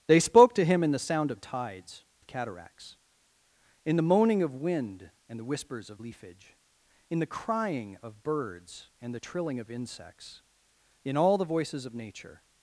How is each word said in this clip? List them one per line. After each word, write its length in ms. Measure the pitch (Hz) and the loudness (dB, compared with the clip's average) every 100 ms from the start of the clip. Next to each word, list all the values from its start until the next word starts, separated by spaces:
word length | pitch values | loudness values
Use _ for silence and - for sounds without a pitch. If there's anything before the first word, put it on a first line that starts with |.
| - | 6
They 120 | 165 | 6
spoke 340 | - 233 240 | 8 10 10
to 100 | 208 | 8
him 180 | 170 180 | 4 4
in 80 | 160 | 4
the 80 | 139 | 0
sound 320 | - 160 147 | -2 -2 -2
of 100 | 107 | -6
tides 600 | - 127 120 92 - - _ _ | -8 -8 -6 -10 -16 -20 _ _
of 80 | - | -14
cataracts 720 | 131 117 87 85 _ - - _ _ _ _ _ _ _ _ | -8 -8 -10 -16 _ -20 -20 _ _ _ _ _ _ _ _
in 120 | 156 165 | -2 0
the 60 | |
moaning 400 | 160 196 226 208 | 4 4 4 2
of 120 | 160 | -2
wind 560 | 131 160 170 113 92 87 _ _ | -4 -4 -4 -4 -10 -18 _ _
and 100 | 117 | -12
the 60 | |
whispers 440 | 117 143 - 120 101 | -8 -8 -8 -12 -14
of 140 | 104 | -16
leafage, 560 | 117 104 98 90 - _ _ _ _ _ _ | -16 -16 -20 -20 -20 _ _ _ _ _ _
in 100 | 170 | -4
the 60 | 156 | -4
crying 720 | - - 220 220 139 104 95 | -6 -4 -2 -2 -4 -8 -12
of 200 | 117 107 | -16 -10
birds, 680 | 147 151 117 87 87 - - _ | -4 -4 -4 -10 -16 -20 -20 _
and 140 | 120 | -10
the 60 | 120 | -10
trilling 400 | - 175 165 123 | -8 -6 -4 -6
of 100 | 110 | -8
insects, 720 | 120 120 - 85 _ - - _ _ _ _ _ _ | -10 -10 -14 -18 _ -20 -20 _ _ _ _ _ _
in 120 | 139 143 | -4 2
all 220 | 180 202 | 2 2
the 60 | |
voices 420 | 170 165 151 147 127 | 0 -2 -2 -8 -10
of 80 | |
nature. 480 | 117 110 - - 76 _ _ | -12 -12 -16 -20 -20 _ _